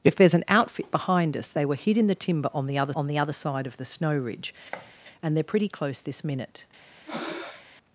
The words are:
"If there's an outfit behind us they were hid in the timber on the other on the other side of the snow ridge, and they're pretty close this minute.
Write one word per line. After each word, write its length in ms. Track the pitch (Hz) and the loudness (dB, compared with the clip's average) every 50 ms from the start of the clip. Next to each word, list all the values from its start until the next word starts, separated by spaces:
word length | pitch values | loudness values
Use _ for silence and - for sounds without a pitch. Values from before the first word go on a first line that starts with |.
| - | 6
"If 120 | 139 - | 4 8
there's 180 | - 196 170 165 | 8 6 8 8
an 120 | 165 - | 4 4
outfit 420 | - 196 220 247 - - - - - | 4 4 4 4 2 -4 -10 -6 -4
behind 480 | - 165 - - 185 180 170 156 135 | -4 -4 0 0 2 2 2 0 -2
us 100 | 120 117 | -4 -8
they 180 | - - 156 147 | -6 -4 -2 0
were 100 | 139 147 | 0 -2
hid 200 | 135 - 214 214 | 0 0 2 2
in 120 | 233 220 | 4 4
the 80 | 202 190 | 2 2
timber 340 | - - - 170 151 139 139 - | 0 0 -2 0 0 0 -2 -2
on 120 | 151 135 | -2 -2
the 120 | 135 139 | 0 0
other 160 | 139 139 143 139 | 0 0 0 -2
on 120 | 156 143 | -2 -2
the 120 | 143 147 | 0 0
other 160 | 147 147 151 | 0 0 0
side 360 | 139 - - 151 139 135 127 | -2 -4 -4 -4 -2 -2 -4
of 80 | 131 110 | -6 -8
the 80 | - 127 | -10 -10
snow 300 | - - - 165 156 151 | -10 -4 -2 0 0 2
ridge, 380 | 143 127 117 92 - - - - - - - - - - - - - - - - _ | 0 -2 -4 -6 -8 -10 -12 -12 -14 -14 -14 -14 -14 -14 -20 -20 -20 -20 -20 -16 _
and 120 | - 160 151 | -2 0 0
they're 100 | 160 151 | 0 0
pretty 260 | - - 214 208 196 | 0 0 0 0 0
close 320 | - - 151 139 131 - | -4 -4 -4 -4 -4 -6
this 200 | - 147 135 - | -8 -10 -8 -6
minute. 440 | - 151 139 131 110 - _ - - _ _ - - - - - - - - - - - 330 349 - - - - - - - - _ _ | -4 -4 -4 -4 -6 -8 _ -20 -20 _ _ -20 -20 -20 -20 -20 -14 -10 -10 -8 -8 -8 -8 -10 -12 -14 -16 -18 -20 -20 -20 -20 _ _